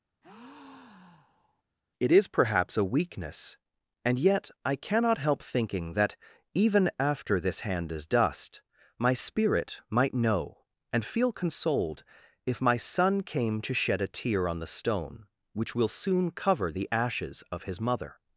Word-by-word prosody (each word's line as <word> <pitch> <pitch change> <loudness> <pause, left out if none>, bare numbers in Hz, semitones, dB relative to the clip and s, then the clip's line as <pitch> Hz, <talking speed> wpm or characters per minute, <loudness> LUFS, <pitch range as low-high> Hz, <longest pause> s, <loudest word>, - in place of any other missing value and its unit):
it - - +2
is 380 +4 +8
perhaps 100 -5 +2
a 105 - +3
weakness, 100 - -2 0.5
and 125 +1 +2
yet 195 +5 +3
I 140 +1 +1
cannot 225 - +2
help 150 -5 0
thinking 95 -8 -3
that, 105 0 +1 0.4
even 205 0 +4
after 135 -9 0
this 95 0 -1
hand 90 -6 -4
is 80 -1 -5
dust, - - +1 0.4
my 125 +2 +4
spirit 215 - +1
might 125 +4 +2
know, 115 -6 -1 0.3
and 115 -2 +1
feel 245 - 0
consoled, 155 - -2 0.4
if 125 0 -3
my 120 -1 +4
son 190 +10 +2
came 115 - -2
to 130 - -3
shed 120 - +2
a 100 - 0
tear 100 -6 -1
on 85 -1 -3
the 80 - -8
stone 115 -2 -4 0.3
which 115 +2 -3
will 120 -2 +3
soon 180 - +1
cover 195 +1 +1
the 95 +1 -5
ashes 115 +1 -1
of - - -7
his 90 -2 -6
mother." 125 +2 -3
120 Hz, 145 wpm, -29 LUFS, -, 0.5 s, is